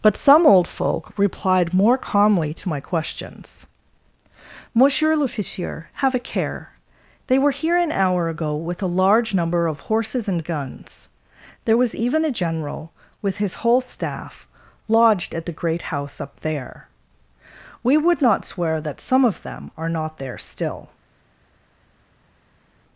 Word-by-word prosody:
But 215 Hz, -2 st, +4 dB
some 300 Hz, +3 st, +7 dB
old 185 Hz, -3 st, +7 dB
folk -, -, -3 dB
replied 185 Hz, -3 st, +1 dB
more 220 Hz, +7 st, +5 dB
calmly 200 Hz, -, +2 dB
to 185 Hz, -, -3 dB
my 150 Hz, -4 st, -2 dB
questions: 165 Hz, +3 st, -6 dB, 1.1 s
"Monsieur 280 Hz, +6 st, +5 dB
l'Officier, 210 Hz, -, -3 dB
have 265 Hz, -1 st, +1 dB
a -, -, +1 dB
care. 245 Hz, -, -4 dB, 0.6 s
They 260 Hz, -, +4 dB
were 285 Hz, +2 st, +3 dB
here 330 Hz, +5 st, 0 dB
an 345 Hz, -3 st, +1 dB
hour 185 Hz, -, +1 dB
ago 155 Hz, -2 st, -3 dB
with 170 Hz, +5 st, -5 dB
a 180 Hz, -2 st, -2 dB
large 210 Hz, +3 st, +3 dB
number 170 Hz, -1 st, +1 dB
of 155 Hz, +5 st, -6 dB
horses 225 Hz, +1 st, -1 dB
and 175 Hz, -4 st, -1 dB
guns. 150 Hz, -5 st, -7 dB, 0.6 s
There 225 Hz, 0 st, +4 dB
was 245 Hz, -2 st, +2 dB
even 265 Hz, +8 st, 0 dB
a 310 Hz, -, 0 dB
general, 165 Hz, -, -4 dB, 0.3 s
with 200 Hz, -2 st, -2 dB
his 205 Hz, -3 st, -2 dB
whole 240 Hz, +2 st, +3 dB
staff, 255 Hz, -, -8 dB, 0.4 s
lodged 225 Hz, -4 st, +3 dB
at 165 Hz, 0 st, -4 dB
the 170 Hz, -, -4 dB
great 165 Hz, +1 st, -3 dB
house 140 Hz, 0 st, -5 dB
up 140 Hz, -, -9 dB
there... 150 Hz, -5 st, -6 dB, 0.9 s
We 255 Hz, +5 st, +4 dB
would 340 Hz, +3 st, +3 dB
not 240 Hz, -7 st, +3 dB
swear 160 Hz, -3 st, -2 dB
that 150 Hz, -3 st, -7 dB
some 260 Hz, +1 st, +3 dB
of 230 Hz, -6 st, +1 dB
them -, -, -10 dB
are 165 Hz, +1 st, -3 dB
not 155 Hz, -1 st, -4 dB
there 135 Hz, -2 st, -7 dB
still." -, -, -5 dB
190 Hz, 150 wpm, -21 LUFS, 165-245 Hz, 1.1 s, some